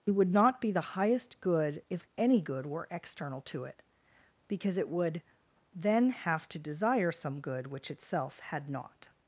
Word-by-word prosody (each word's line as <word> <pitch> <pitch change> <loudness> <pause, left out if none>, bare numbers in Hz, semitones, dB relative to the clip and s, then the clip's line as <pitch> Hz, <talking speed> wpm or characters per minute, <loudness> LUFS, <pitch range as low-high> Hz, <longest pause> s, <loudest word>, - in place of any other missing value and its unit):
It 205 - +4
would 195 -2 +5
not 245 +6 +7
be 225 -3 +1
the 180 -3 +2
highest 230 +9 0
good 155 -4 +1
if 180 -2 -6
any 235 +2 +6
good 130 -4 -5
were 155 +3 -5
external 145 -5 -7
to - - -6
it, - - -14 0.6
because 195 -1 -1
it - - 0
would 170 -1 -1 0.5
then 220 +8 +5
have 165 -9 -1
to 165 - -6
desire 170 +6 +2
some 150 -4 -5
good 130 -2 -5
which 135 0 -7
itself - - -4
had 145 -1 -7
not. 135 - -9
170 Hz, 175 wpm, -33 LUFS, 150-205 Hz, 0.6 s, not